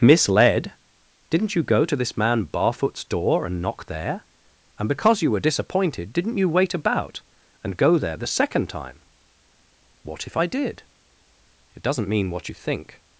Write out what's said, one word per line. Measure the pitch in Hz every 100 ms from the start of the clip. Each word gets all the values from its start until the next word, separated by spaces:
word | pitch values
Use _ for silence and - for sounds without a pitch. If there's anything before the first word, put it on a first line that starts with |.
"Misled? | 120 165 - 98 117 90 - - _ _ _ _ _
Didn't | 170 214
you | 175
go | 147 110
to | 151
this | 131 120 -
man | 110 117
Barfoot's | 85 87 104 - 139 -
door | - 92 92 170 98
and | 90
knock | 90 - -
there? | 80 90 196 _ _ _ _ _ -
And | 107
because | 143 220 220
you | 147
were | 104
disappointed, | 95 - - 190 185 - 90
didn't | 143 190 202
you | 185
wait | 170 185
about, | 165 208 233 78 - _ _ _ _
and | - 92
go | 143 175
there | 85 80
the | -
second | - 285 - 92
time?" | 80 65 - _ _ _ _ _ _ _ _ _ _
"What | - 78 -
if | -
I | 170
did? | 262 285 - - _ _ _ _ _ _ _ _ -
It |
doesn't | 117 147 95
mean | 107 92
what | 87 -
you |
think." | - - 110 73 - _